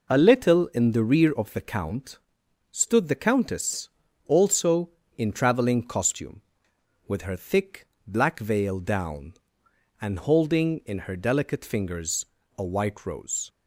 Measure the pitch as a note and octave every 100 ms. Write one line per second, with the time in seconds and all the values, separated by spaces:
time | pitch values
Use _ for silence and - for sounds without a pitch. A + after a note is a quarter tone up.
0 | _ C3+ F3+ B3+ F3+ E3+ E3+ B2 A#2+ A2+
1 | A2 D3+ D#3+ B2+ G#2+ - - G#2+ D#2+ A2+
2 | - - _ _ _ _ _ - - A#3
3 | D#3+ - G#3+ C4+ G#3+ F2 - - - _
4 | _ _ - D#3 G3 - F3 E3+ E3+ _
5 | _ - A2 - B2+ B2 B2 B2 - G#2
6 | F2+ - C#2+ - _ _ _ _ _ _
7 | - G2 F2+ F#2 - G3 G3 - _ _
8 | - G#2 D3 - G#2+ G#2+ G2+ F#2+ F2 G2+
9 | E2+ D2 D2 - _ _ _ _ _ _
10 | G#2+ F#2 - D#3+ D#3 E3 D#3+ D#3+ - G2
11 | - F#2 A#2 C#3+ C#3 - - A2+ F#2 F2
12 | D#2+ - - _ _ - F#2 F#2+ G#2 G#2
13 | F#2+ D2 - - - _